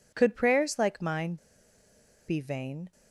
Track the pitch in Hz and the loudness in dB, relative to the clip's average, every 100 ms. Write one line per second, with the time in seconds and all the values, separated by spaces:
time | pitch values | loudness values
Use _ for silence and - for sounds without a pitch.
0 | _ - 240 - 240 262 302 - 208 - | _ 2 2 4 2 4 2 0 -2 0
1 | 165 156 165 170 _ _ _ _ _ _ | -4 -2 -4 -6 _ _ _ _ _ _
2 | _ _ - 160 135 135 131 147 180 _ | _ _ -4 -4 -4 -8 -6 -10 -12 _
3 | _ | _